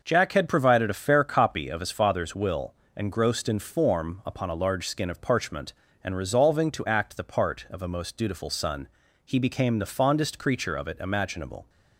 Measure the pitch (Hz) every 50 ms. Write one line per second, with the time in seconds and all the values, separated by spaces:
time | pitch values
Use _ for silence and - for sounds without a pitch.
0 | _ - 165 170 190 185 - 196 180 - - 156 131 131 123 117 113 104 98 -
1 | - - 147 147 143 - - 135 120 107 - 87 71 64 76 82 90 - - -
2 | 107 101 95 90 85 82 - 98 104 95 82 71 65 - _ _ _ _ _ -
3 | 101 101 98 113 113 120 120 - - - 110 104 - - - 165 160 123 92 82
4 | 80 82 92 98 - - - - 101 90 82 82 92 95 95 90 87 - - -
5 | 101 87 85 - - - 123 110 - - 80 76 69 - - _ _ _ _ _
6 | - 98 95 92 95 92 107 123 139 156 156 151 160 156 - - - - 110 107
7 | 104 _ - - - - - - 104 82 - - - - - 90 92 87 87 87
8 | 85 - - - 113 101 90 - 80 76 - - - 80 73 71 71 - _ _
9 | _ _ _ _ _ _ - 127 127 123 - - 131 120 117 107 98 - - -
10 | 131 135 147 151 151 - - - - 143 127 123 - 92 76 69 73 82 80 -
11 | - 92 101 104 98 92 - 90 73 64 57 50 - _ _ _ _ _ _